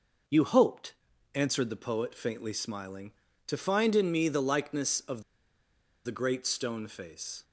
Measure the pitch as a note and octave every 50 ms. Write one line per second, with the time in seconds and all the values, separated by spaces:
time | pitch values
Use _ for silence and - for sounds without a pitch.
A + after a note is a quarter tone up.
0 | _ _ _ _ _ _ C#3 D#3 C#3 - - C4 G#3 A#2+ - - - - - _
1 | _ _ _ _ _ _ - C#3 C#3+ C3+ - - B2+ A2 G#2+ G2 - B2 A2+ A2
2 | A#2 B2+ - - - B2 A2 A#2 A2+ A2 G#2 - - - G#2+ G2+ F#2+ F#2+ F#2+ G2
3 | G2 G#2+ _ _ _ _ _ _ _ - D3 C3+ - F#3 G3 G#3 A3+ A3+ G#3 G#3+
4 | F#3+ F3 E3+ D#3+ D#3+ D#3+ C#3 D3 C3+ C3 C#3+ D3 C#3+ - - D3 C3+ - - -
5 | - - A2 A2+ G2+ _ _ _ _ _ _ _ _ _ _ _ _ _ _ _
6 | _ A#2+ A2+ G2+ B2 C3 B2+ B2+ - - - - C3+ A#2+ A#2 A2 A2 G#2+ - -
7 | F#2 E2 D2+ - - - - - - _